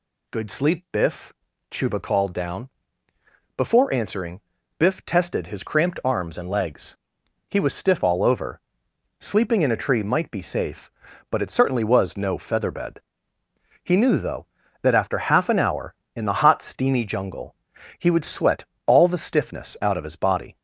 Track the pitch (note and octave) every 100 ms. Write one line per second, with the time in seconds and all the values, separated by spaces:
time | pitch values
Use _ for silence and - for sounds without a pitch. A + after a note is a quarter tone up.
0 | _ _ _ A#2 A2 - C#3+ F3+ _ G#2+
1 | C3 - - _ _ _ _ - B2+ G#2
2 | - G2+ G2 F2+ F2 F#2 C3 _ _ _
3 | _ _ _ _ _ - C3 A#3 C#4 C3
4 | G#2+ G2+ E2+ F2+ _ _ _ _ E3+ F#3+
5 | - F3 F3 G2 E2 G2 - D3+ A#2+ -
6 | B2+ A2 E2+ E2 F2 G2+ F2 C#2+ - -
7 | _ _ _ _ _ G3+ D3 - F#3+ F#3
8 | F#2 F2+ A2 A2 B1+ - _ _ _ _
9 | _ _ - G#3 A3+ A3 C#3+ A2 - B2
10 | G2+ C3+ E3+ G2+ - A2+ E2 D2+ - _
11 | - - _ G#2 G2 - - B2+ A2 A#2+
12 | F#2 G2 G2 F#2 - A2 G#2 C#2+ A#1 -
13 | _ _ _ _ _ _ _ _ - F3+
14 | B3+ D3 F2 C2+ - _ _ _ C3 A#2
15 | G2+ G2 - D#3+ F#3 G#3+ G#2+ D2 C2+ _
16 | _ - G#2+ G2+ D3+ - - - C3+ B2+
17 | G#2+ G#2 F#2+ C2+ B1+ _ _ _ - -
18 | F3 E3 - - D3 - - _ - C3
19 | E3+ F3 - D3+ - - - - G#2 F2
20 | D2+ - F#2+ F2+ A#1 _